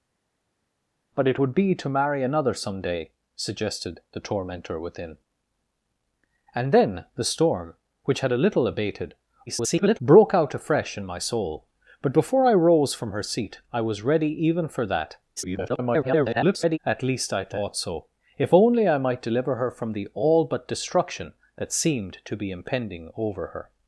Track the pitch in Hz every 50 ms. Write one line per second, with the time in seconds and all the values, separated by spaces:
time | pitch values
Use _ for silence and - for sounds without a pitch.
0 | _ _ _ _ _ _ _ _ _ _ _ _ _ _ _ _ _ _ _ _
1 | _ _ _ - 135 131 127 - 139 131 123 190 196 190 180 - - 139 135 -
2 | 143 147 143 139 131 123 147 156 143 123 98 - - 107 98 95 90 90 87 85
3 | 80 - _ _ _ _ _ - - - 104 - 107 101 - - - 95 82 -
4 | _ _ - 107 - - 113 101 92 90 90 87 - - 90 80 82 85 - -
5 | 87 82 78 _ _ _ _ _ _ _ _ _ _ _ _ _ _ _ _ _
6 | _ _ _ _ _ _ _ _ _ _ _ 120 123 135 151 240 226 117 92 82
7 | - _ _ - 113 - - - 160 165 123 90 85 82 - _ _ _ _ _
8 | _ - 135 - - 131 123 120 156 214 - 175 131 101 85 107 107 101 - -
9 | 92 78 - _ _ _ _ _ _ - - - 117 - - 165 202 202 226 -
10 | 127 117 151 220 208 220 - 180 156 139 - 120 - - 156 127 104 - - 104
11 | 98 90 90 87 - - 120 117 98 80 78 - _ _ _ _ _ _ - _
12 | - 139 127 160 - - 254 262 262 247 226 180 160 170 170 156 143 123 - -
13 | 127 110 95 104 98 - - 139 107 - - - _ _ - 120 113 113 107 98
14 | 104 127 156 160 156 151 156 - 165 160 165 175 165 - - - 120 95 95 80
15 | 76 - - _ _ _ _ - - 87 92 98 92 87 - - 127 120 117 117
16 | - 127 - 160 139 113 117 - 165 175 - - - 170 156 156 _ 131 110 -
17 | 131 127 131 117 - - 117 98 95 - - 104 101 95 - - - 101 85 78
18 | - _ _ _ _ _ _ - 135 - 165 180 214 240 240 240 214 180 151 139
19 | 131 127 123 120 - 120 113 123 127 143 127 113 127 120 - - 120 113 104 104
20 | 101 - _ - 123 156 160 165 156 139 160 - - - 117 - - - - 180
21 | 170 - - - 85 78 _ _ _ _ _ - 101 - - - - 165 147 120
22 | 98 92 - - _ - 120 101 104 98 95 90 90 - 135 127 120 101 90 85
23 | 82 82 - 104 110 107 98 95 82 - - 87 - _ _ _ _